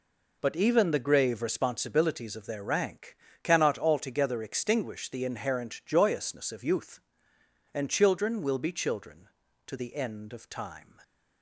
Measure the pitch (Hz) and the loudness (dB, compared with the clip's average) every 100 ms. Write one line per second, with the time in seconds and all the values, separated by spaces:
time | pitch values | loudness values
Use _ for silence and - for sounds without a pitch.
0 | _ _ _ _ 139 156 220 233 185 147 | _ _ _ _ -2 2 4 4 4 2
1 | 123 143 127 113 113 - 131 120 120 143 | 4 4 4 0 -4 -2 -2 -2 0 2
2 | 170 - 113 107 101 107 101 160 127 - | 2 -2 -10 -10 -10 -8 -4 -2 -2 -8
3 | - _ _ _ - 165 151 127 156 147 | -20 _ _ _ 2 6 6 4 2 2
4 | 139 127 139 120 107 - - 226 123 98 | 0 0 0 0 -4 -4 0 0 0 -8
5 | - 131 127 117 127 127 117 - - 156 | -8 -4 -4 -4 -2 -2 -4 -12 2 4
6 | 202 117 - - - 107 123 175 - - | 4 0 -6 -8 -12 -6 -2 -2 -2 -20
7 | _ _ _ _ _ _ _ 147 139 - | _ _ _ _ _ _ _ -4 -2 4
8 | 202 185 208 233 139 135 151 175 147 107 | 4 4 -2 -2 -2 -2 -2 -2 -2 -2
9 | - 76 95 _ _ _ - 123 120 147 | -6 -20 -20 _ _ _ -12 -8 -6 -4
10 | 123 107 107 117 - - 101 78 - _ | -6 -6 -10 -14 -12 -10 -10 -12 -20 _
11 | _ _ _ _ | _ _ _ _